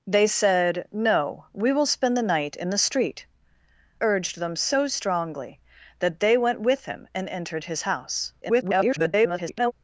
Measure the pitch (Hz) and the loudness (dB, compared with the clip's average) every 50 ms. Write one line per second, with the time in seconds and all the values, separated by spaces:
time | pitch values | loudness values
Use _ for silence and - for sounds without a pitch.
0 | _ 196 190 208 208 214 - - 220 196 185 180 175 175 170 175 - - - 208 | _ 2 4 4 4 4 2 2 4 4 4 4 4 2 0 -2 -8 -8 -6 0
1 | 226 220 202 160 147 - - 156 - _ - 190 208 254 277 285 294 277 - - | 2 2 4 2 2 -2 -6 -10 -16 _ -6 0 0 2 2 2 2 0 0 0
2 | - 247 247 247 233 202 170 156 147 147 - - - 180 196 202 - - - 269 | 0 0 0 0 0 2 0 0 0 -4 -6 -6 -4 -2 0 0 -2 0 0 0
3 | 220 147 - - - _ _ _ _ _ _ _ _ _ _ _ _ _ _ _ | -2 -2 -4 -10 -20 _ _ _ _ _ _ _ _ _ _ _ _ _ _ _
4 | - 220 208 190 180 - - 175 170 170 170 160 - - 285 269 285 277 - - | 0 0 0 0 -2 -4 -6 -6 -6 -6 -4 -4 -4 0 0 0 0 0 -4 -4
5 | - 202 180 170 165 165 151 139 127 113 147 _ _ _ - - - - _ _ | -2 -2 0 0 -2 -4 -6 -10 -12 -12 -14 _ _ _ -20 -20 -20 -20 _ _
6 | 180 180 165 - 208 214 233 247 240 240 233 - 214 240 269 269 - 151 110 - | -2 -2 0 2 4 4 4 4 4 0 0 0 0 0 0 0 -2 -12 -12 -12
7 | - - _ 190 190 - - 180 170 - 165 160 156 - 165 - - 196 175 127 | -12 -10 _ -8 -6 -6 -6 -8 -8 -6 -6 -8 -6 -6 -8 -4 -2 -2 -4 -4
8 | 135 - - - - - _ _ - 165 226 247 247 180 202 190 190 233 269 156 | -4 -8 -8 -8 -8 -8 _ _ -2 0 0 0 2 2 2 2 2 2 2 0
9 | 160 160 160 208 226 175 175 180 165 160 - - 240 240 - _ | 0 2 4 2 2 2 2 -4 -4 -8 -2 0 -2 -2 0 _